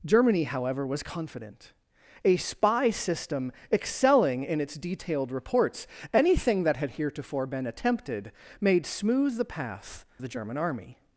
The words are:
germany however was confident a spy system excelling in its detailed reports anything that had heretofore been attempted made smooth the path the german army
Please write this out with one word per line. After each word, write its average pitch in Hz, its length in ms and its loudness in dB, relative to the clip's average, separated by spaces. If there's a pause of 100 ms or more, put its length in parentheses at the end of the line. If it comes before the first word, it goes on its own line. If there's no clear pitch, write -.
germany 208 380 6
however 131 420 -2
was 135 180 -4
confident 127 680 -12 (500)
a 185 120 6
spy 233 540 2
system 143 640 -4 (200)
excelling 185 720 2
in 156 160 -2
its 143 160 -4
detailed 151 560 -4
reports 139 540 0 (260)
anything 254 520 4
that 151 120 4
had 135 160 -4
heretofore 143 540 -4
been 131 200 -4
attempted 117 680 -2 (280)
made 185 260 4
smooth 254 520 0
the 233 60 0
path 117 600 -10 (180)
the 127 60 -8
german 113 300 -8
army 127 400 -6 (180)